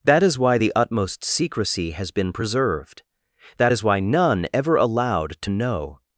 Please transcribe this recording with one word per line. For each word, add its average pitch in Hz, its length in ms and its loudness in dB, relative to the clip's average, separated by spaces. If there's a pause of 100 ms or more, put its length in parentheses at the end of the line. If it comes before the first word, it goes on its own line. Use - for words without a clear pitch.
That 151 200 6
is 160 160 2
why 127 180 4
the 110 180 2
utmost 110 500 -2
secrecy 98 680 -4
has 85 200 -8
been 92 200 -2
preserved. 110 680 -4 (560)
That 123 160 4
is 107 120 0
why 101 160 2
none 107 540 0
ever 143 240 2
allowed 113 640 -2
to 101 100 -6
know. 98 520 -4 (180)